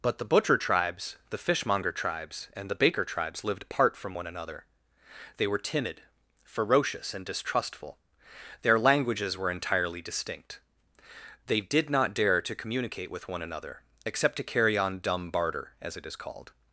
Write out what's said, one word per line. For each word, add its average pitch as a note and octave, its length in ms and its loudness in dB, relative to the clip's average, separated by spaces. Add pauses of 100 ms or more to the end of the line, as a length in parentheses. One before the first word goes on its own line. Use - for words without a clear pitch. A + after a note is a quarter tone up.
But A#2+ 160 0
the A#2 80 -4
butcher D3+ 320 6
tribes, F2 600 0 (120)
the G#2+ 80 -6
fishmonger G2+ 540 0
tribes, D#2+ 600 -6
and G2+ 160 -8
the - 60 -2
baker C#3+ 300 4
tribes - 380 -4
lived G2+ 200 -2
apart - 320 2
from F#2 200 -8
one F2 160 -6
another; E2 360 -10 (760)
they G#2 100 2
were G2+ 100 2
timid, A2+ 440 -4 (420)
ferocious, B2 680 2
and F#2+ 120 -8
distrustful; - 720 -4 (640)
their A2+ 160 8
languages A#2 580 4
were F#2 140 0
entirely F2 500 0
distinct. - 600 -8 (880)
They A2 100 4
did C#3+ 320 0
not B2 240 2
dare G2+ 260 4
to A2 140 -8
communicate A2 560 -6
with F2 160 -8
one F2 160 -6
another, D#2+ 400 -10 (240)
except - 300 0
to C#3 80 -6
carry A2 340 2
on F#2+ 220 0
dumb F2+ 300 -2
barter, E2 500 -2
as - 160 -8
it D#2+ 100 -12
is - 80 -10
called. - 380 -12 (200)